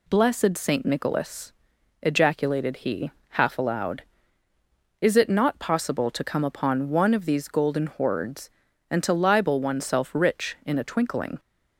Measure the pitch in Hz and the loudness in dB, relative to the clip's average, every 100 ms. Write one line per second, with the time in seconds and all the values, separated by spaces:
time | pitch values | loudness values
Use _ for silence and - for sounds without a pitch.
0 | _ 196 233 233 208 175 - 139 - 139 | _ 4 4 4 0 0 -2 0 0 -2
1 | - - - - - _ _ _ _ _ | 0 -2 -4 -12 -16 _ _ _ _ _
2 | 160 151 151 147 139 139 127 131 - 98 | -2 4 2 2 -2 -2 -4 -6 -6 -6
3 | 143 _ _ - 127 - 127 113 95 85 | -8 _ _ 0 0 0 -2 -2 -4 -6
4 | - _ _ _ _ _ _ _ _ _ | -12 _ _ _ _ _ _ _ _ _
5 | 220 214 - 196 269 - - 160 - 139 | 4 4 4 2 2 0 -2 0 0 -2
6 | 120 - 143 156 143 - 139 131 143 156 | -2 -2 -4 -2 -2 0 0 0 0 2
7 | 202 226 165 143 - 156 147 151 156 - | 2 2 0 -2 -2 0 0 0 -4 -2
8 | 131 92 107 139 - _ _ _ _ 165 | -2 -2 -4 -10 -18 _ _ _ _ -2
9 | 180 170 185 208 175 139 131 135 - 127 | 0 2 4 4 2 0 0 -4 -2 -2
10 | 131 147 175 - - - - 143 - - | -2 0 0 0 -10 -10 -4 -4 -2 -2
11 | 240 117 67 - _ _ _ | -2 -4 -6 -10 _ _ _